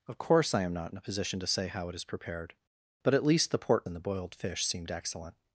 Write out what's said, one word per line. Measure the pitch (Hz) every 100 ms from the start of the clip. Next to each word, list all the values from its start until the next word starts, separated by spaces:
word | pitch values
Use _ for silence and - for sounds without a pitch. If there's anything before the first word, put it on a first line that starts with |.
| -
"Of | 120
course | - 165 -
I | 104
am | 90
not | 87 85
in | 98
a |
position | - 101 95 95
to | 92
say | - 92
how | 98 87
it |
is | 90
prepared, | - 90 - 85 82 - _ _ _ _
but | 131
at | 131
least | 147 160 -
the | -
pork | - 113 -
and | 85
the |
boiled | 95 95 87
fish | - 95 87 -
seemed | 90 82
excellent." | 87 - 90 82 _ _